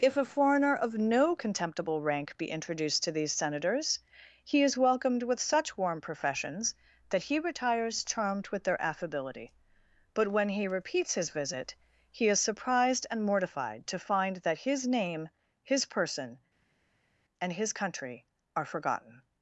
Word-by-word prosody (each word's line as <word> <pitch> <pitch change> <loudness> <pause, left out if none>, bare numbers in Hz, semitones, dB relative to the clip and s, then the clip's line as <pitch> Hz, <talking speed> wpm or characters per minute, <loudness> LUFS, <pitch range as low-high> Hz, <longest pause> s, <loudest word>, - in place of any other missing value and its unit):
If 265 +2 +5
a 280 - +4
foreigner 280 +1 +4
of 230 -1 -2
no 240 +10 +4
contemptible 170 - -2
rank 145 -1 -2
be 165 - -5
introduced 160 -2 -1
to 170 - +1
these 155 -2 -1
senators, 165 - +1 0.4
he 290 -1 +4
is 275 -1 +4
welcomed 255 -1 +3
with 245 -1 0
such 310 +3 +2
warm 175 -5 -1
professions 155 +7 -2 0.4
that 190 -3 +1
he 290 - +1
retires 240 -9 0
charmed 200 -3 -2
with 200 -2 -5
their 185 - +1
affability; 145 -7 -5 0.6
but 220 -1 +3
when 205 0 +2
he 200 0 -1
repeats 190 - -1
his 180 -5 0
visit, 140 -3 -5 0.3
he 225 -3 +2
is 200 - +6
surprised 250 +3 +2
and 225 -2 -2
mortified 180 - -1
to 185 - -3
find 190 0 0
that 165 -3 -2
his 265 -1 0
name, 175 -10 -1 0.3
his 275 -1 +2
person, 130 -6 -3 1.0
and 180 0 -2
his 215 +4 -1
country 150 - -6 0.3
are - - 0
forgotten. 120 +3 -4
200 Hz, 150 wpm, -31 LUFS, 160-250 Hz, 1.0 s, is